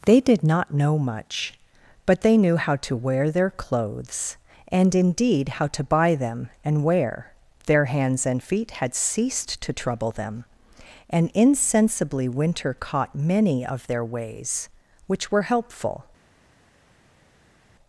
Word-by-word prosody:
They 220 +5 +9
did 250 -8 +3
not 160 +1 +2
know 145 +1 +2
much, 120 -7 -4 0.5
but 185 -1 +3
they 225 0 +6
knew 175 -5 +5
how 150 -3 +1
to 135 -1 -5
wear 130 +4 0
their 180 +4 +1
clothes, 115 - -5 0.3
and 185 0 +3
indeed, 185 - +2
how 150 - -2
to 150 +1 -5
buy 160 +4 +3
them 120 -3 -6
and 150 -1 0
wear 170 +1 0 0.3
their 150 -1 +4
hands 130 -1 0
and 125 -1 -1
feet 195 - -4
had 125 -1 -5
ceased 245 +4 -1
to 150 - -5
trouble 115 -4 -4
them, 110 +2 -9 0.6
and 165 -1 +1
insensibly 220 - +4
Winter 145 +2 -2
caught 135 +1 -4
many 160 -3 +1
of 125 -1 -7
their 120 -1 -3
ways, 115 -1 -5 0.4
which 190 0 -3
were 205 0 +3
helpful. 240 +1 -3
150 Hz, 140 wpm, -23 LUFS, 130-185 Hz, 0.6 s, They